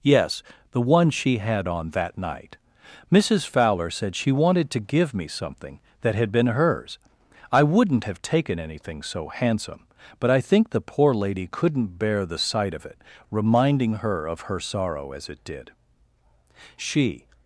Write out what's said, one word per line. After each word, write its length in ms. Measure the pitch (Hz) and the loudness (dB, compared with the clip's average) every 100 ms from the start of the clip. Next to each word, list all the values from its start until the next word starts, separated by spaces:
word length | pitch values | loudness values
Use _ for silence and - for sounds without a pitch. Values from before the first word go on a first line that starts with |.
"Yes, 380 | 139 135 78 - - - _ | 6 4 4 -4 -12 -20 _
the 100 | 127 | -2
one 280 | 120 170 165 | 4 4 4
she 280 | - 135 117 | 2 0 0
had 300 | 107 107 90 | -2 -2 -2
on 240 | 85 82 | -4 -4
that 260 | 92 87 - | -4 -4 -6
night. 400 | 90 67 - - _ _ - - _ | -8 -8 -14 -20 _ _ -20 -20 _
Missus 340 | 185 - 208 | 2 4 -2
Fowler 460 | - 135 117 92 85 | 0 2 2 2 -4
said 240 | - 104 | -4 -6
she 160 | - 139 | -2 -2
wanted 400 | 135 165 180 151 | 2 2 2 0
to 80 | 120 | -4
give 340 | 101 151 165 | -2 0 0
me 140 | 107 78 | -2 -6
something 520 | - 80 - 71 69 _ _ | -8 -10 -10 -16 -16 _ _
that 140 | 117 | -2
had 160 | 107 113 | 0 0
been 160 | 117 123 | 2 2
hers. 500 | 113 165 110 - - _ _ _ - - | 2 2 0 -6 -18 _ _ _ -20 0
I 120 | 127 | 4
wouldn't 420 | 147 190 226 123 | 4 4 4 0
have 180 | 107 90 | -2 -8
taken 380 | - 160 151 85 | -2 -2 0 -6
anything 440 | 80 78 - 78 | -6 -10 -12 -12
so 260 | - 90 76 | -8 -8 -8
handsome 540 | - 123 107 - - _ _ - - | -2 0 0 -4 -14 _ _ -20 -2
but 100 | 123 | 2
I 80 | 131 | 2
think 300 | - 202 220 | 4 4 4
the 100 | 110 | -2
poor 340 | - - 147 | -4 2 4
lady 360 | 117 98 95 92 | 4 0 -2 -6
couldn't 480 | - 175 143 107 87 | -2 0 0 -4 -2
bear 260 | 107 104 | -2 0
the 140 | 90 80 | -2 -4
sight 340 | - 110 101 | -2 -2 -2
of 120 | 76 | -6
it, 120 | - - - - _ | -14 -20 -20 -20 _
reminding 640 | 107 107 117 139 143 117 | 0 4 4 4 2 0
her 300 | 110 110 90 | -2 -2 -2
of 160 | 78 85 | -4 -8
her 200 | - 92 | -6 -6
sorrow 500 | - 104 92 73 69 | -6 -4 -4 -6 -10
as 180 | 69 - | -12 -14
it 140 | 71 | -14
did." 300 | - 71 - _ _ _ _ _ _ _ _ _ - - | -12 -14 -14 _ _ _ _ _ _ _ _ _ -20 -12
She 500 | - 156 127 64 _ _ | -4 0 0 -2 _ _